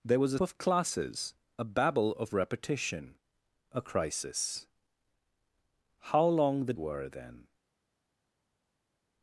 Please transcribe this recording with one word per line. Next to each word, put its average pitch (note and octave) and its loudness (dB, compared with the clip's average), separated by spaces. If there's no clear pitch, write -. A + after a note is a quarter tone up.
There A#2+ 4
was C3+ 2
a C3+ -2
of F3+ 0
classes, - -2
a A2+ -4
babble A2+ 2
of A2+ -4
repetition, F#2 -4
a B2+ -6
crisis. - -4
How D3+ 4
long C#3+ 4
the B2 -2
were D2 -4
then! B1 -14